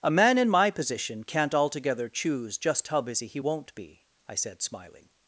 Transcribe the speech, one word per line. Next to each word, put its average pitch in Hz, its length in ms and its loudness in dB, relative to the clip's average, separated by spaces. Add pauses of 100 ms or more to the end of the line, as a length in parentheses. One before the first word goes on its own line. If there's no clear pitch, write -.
"A 156 60 2
man 214 280 6
in 247 120 4
my 196 220 6
position 117 520 -6
can't 151 300 0
altogether 139 560 0
choose 123 480 -4
just - 300 0
how 151 140 0
busy 120 260 -6
he 143 120 -8
won't 147 380 -4
be," 82 300 -16 (240)
I 107 60 -14
said 98 280 -6
smiling. - 460 -12 (180)